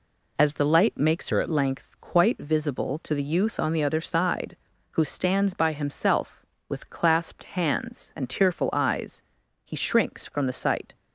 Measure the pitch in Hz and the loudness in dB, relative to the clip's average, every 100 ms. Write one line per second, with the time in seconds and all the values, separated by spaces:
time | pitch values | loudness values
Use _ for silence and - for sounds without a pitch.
0 | _ _ _ - 151 - 147 165 220 - | _ _ _ 0 0 2 4 4 4 2
1 | 151 165 - 104 80 151 139 135 - _ | 0 0 0 0 2 0 0 -2 -10 _
2 | - 170 196 247 147 156 147 127 113 151 | 0 2 2 0 0 0 0 -4 -4 -4
3 | - 143 143 165 214 - 156 160 147 160 | -4 -4 0 0 0 0 -2 0 0 -2
4 | - 165 180 - - - _ _ _ - | -2 0 0 -2 -6 -10 _ _ _ -2
5 | 156 - 180 196 202 - 160 147 143 - | -2 0 0 2 0 0 -2 0 -6 -2
6 | 202 156 - - _ _ _ 135 - - | 0 2 -2 -16 _ _ _ -8 -8 -2
7 | 170 160 - - - - 165 120 - - | 2 2 -2 -18 -8 -2 0 0 -4 -14
8 | - - 131 - 190 - 135 143 131 82 | -16 -8 -8 2 0 2 -2 0 0 -2
9 | - - _ _ _ _ _ 156 - 233 | -6 -14 _ _ _ _ _ -6 0 0
10 | 160 - - - 135 - 147 107 - - | 0 -6 -8 -4 -2 -2 -2 -2 -6 -20
11 | _ | _